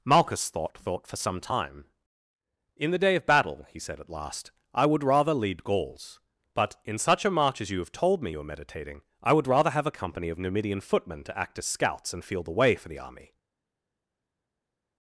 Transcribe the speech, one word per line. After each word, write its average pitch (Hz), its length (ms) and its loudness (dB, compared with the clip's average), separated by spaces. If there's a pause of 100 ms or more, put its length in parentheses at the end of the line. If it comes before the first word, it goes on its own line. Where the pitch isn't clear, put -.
Malchus 143 460 4
thought - 280 -6
thought - 280 -4
for - 100 -12
some 92 240 -4
time. 73 460 -6 (880)
"In 147 140 -2
the 180 80 0
day 190 180 2
of 160 120 -2
battle," 87 420 4
he - 80 -18
said 78 220 -10
at 73 100 -16
last, 76 420 -10 (220)
"I 131 140 4
would 151 160 2
rather 143 320 4
lead 101 280 -2
Gauls, - 560 -2 (360)
but, 107 300 0
in 107 140 -4
such 175 260 2
a 202 60 2
march 143 300 2
as 95 80 -6
you 95 120 -2
have 85 100 -6
told 180 320 0
me 85 120 -6
you 76 100 -8
are 76 100 -10
meditating, 73 480 -12 (220)
I 123 100 2
would 147 160 4
rather 143 220 4
have 143 160 0
a - 120 -4
company 90 300 -4
of 82 100 -4
Numidian 98 440 -2
footmen 80 420 -2
to - 140 -10
act 90 200 -4
as 107 80 -8
scouts - 460 -2
and 87 100 -8
feel 90 220 -4
the 82 80 -8
way 110 240 6
for - 140 -18
the 71 100 -12
army. 64 320 -18 (1800)